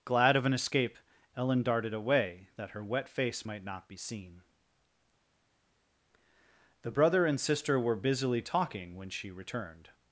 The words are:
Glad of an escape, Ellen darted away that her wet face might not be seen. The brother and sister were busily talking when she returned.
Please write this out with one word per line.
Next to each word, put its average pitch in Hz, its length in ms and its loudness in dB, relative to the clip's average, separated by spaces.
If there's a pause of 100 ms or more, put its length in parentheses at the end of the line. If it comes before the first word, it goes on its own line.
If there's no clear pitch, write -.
Glad 123 320 6
of 131 100 2
an 135 80 4
escape, 123 440 -2 (400)
Ellen 127 240 0
darted 113 320 0
away 107 600 0
that 101 160 -10
her 107 120 -10
wet 120 240 -4
face - 380 -4
might 104 220 -10
not 95 240 -10
be 98 80 -16
seen. 92 460 -12 (2500)
The 120 80 -6
brother 165 340 6
and 147 160 2
sister 143 380 2
were 117 160 2
busily 123 460 0
talking 101 540 -4
when 95 140 -10
she 98 220 -10
returned. 90 580 -8 (240)